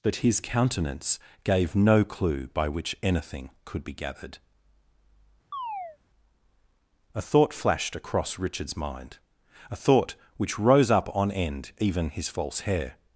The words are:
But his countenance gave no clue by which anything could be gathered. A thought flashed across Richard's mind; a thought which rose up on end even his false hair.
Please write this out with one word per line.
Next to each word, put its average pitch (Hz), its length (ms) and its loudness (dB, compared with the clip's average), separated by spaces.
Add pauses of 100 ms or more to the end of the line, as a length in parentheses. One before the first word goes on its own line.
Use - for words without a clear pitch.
But 107 140 0
his 117 220 2
countenance 101 800 -2 (240)
gave 95 320 2
no 107 280 6
clue 73 440 -2
by 78 200 -2
which 78 360 -4
anything 80 480 -2 (140)
could - 180 -8
be 71 100 -10
gathered. 69 460 -10 (2750)
A 101 80 -6
thought - 300 4
flashed - 420 -2
across - 440 -6
Richard's 85 400 -6
mind; 65 400 -10 (520)
a - 60 -6
thought 127 400 4 (220)
which - 200 -4
rose 120 320 6
up 101 240 2
on 98 160 0
end 80 480 -4
even 87 300 0
his - 220 -6
false 76 320 -6
hair. 82 340 -4 (200)